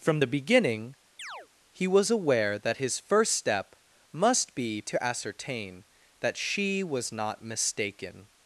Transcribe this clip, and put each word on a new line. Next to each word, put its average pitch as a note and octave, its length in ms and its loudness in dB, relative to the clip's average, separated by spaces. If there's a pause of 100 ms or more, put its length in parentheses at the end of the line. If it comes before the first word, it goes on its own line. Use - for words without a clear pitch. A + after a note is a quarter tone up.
From D#3 200 2
the C3+ 100 4
beginning, C3+ 640 2 (760)
he F#3 160 -2
was G3 240 4
aware A#2+ 480 2
that A#2 180 -2
his C3 240 -2
first G#3+ 360 2
step - 380 0 (380)
must A3 420 2
be A2 280 -4
to - 200 -4
ascertain G#2+ 840 -6 (340)
that A#2+ 160 -2
she G3 480 -2
was C#3 260 -4
not G#2+ 320 -6
mistaken. G2+ 880 -6 (180)